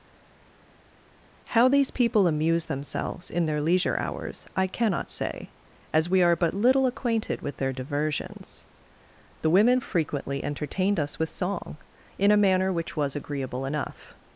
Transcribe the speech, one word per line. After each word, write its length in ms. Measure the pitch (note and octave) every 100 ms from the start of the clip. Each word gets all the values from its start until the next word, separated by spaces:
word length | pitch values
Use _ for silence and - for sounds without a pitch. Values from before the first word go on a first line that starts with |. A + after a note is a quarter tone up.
| _ - _ _ - _ - - _ _ _ - - -
How 240 | - A3+ B3+
these 220 | C#4 C4+
people 340 | - A#3 A3 F3+
amuse 380 | D3+ D#3+ E3
themselves 640 | - C#3 D3 D3 - - -
in 160 | -
their 160 | D#3 D3+
leisure 360 | D3+ F3+ - -
hours, 480 | - - - - -
I 120 | - F#3
cannot 420 | - A3+ E3+ -
say, 440 | - - - - - - - -
as 160 | D#3 E3
we 140 | F#3
are 120 | F3
but 180 | E3+ E3
little 340 | F3+ A#3 C4+ C4
acquainted 540 | B3+ A#3+ A3+ - A#2+
with 160 | C3+ -
their 160 | C3+
diversions. 920 | C3 C3+ D3 D3+ D3 - - - - - _ - - - - - -
The 80 | D#3
women 300 | F3+ A3+ B3+
frequently 640 | - F3 D3+ C#3+ - C#3
entertained 560 | D3 C#3+ D3 - F#3 G3
us 200 | D3 -
with 100 | D#3+
song, 500 | - F#3 G3+ - D3 - _ - -
in 140 | G3+
a 60 | G#3
manner 340 | G3+ F#3 F#3+
which 240 | E3+ D#3+
was 200 | - C#3+
agreeable 500 | C#3+ C3+ C#3+ C3 B2+
enough. 500 | C3+ D3+ - - - - _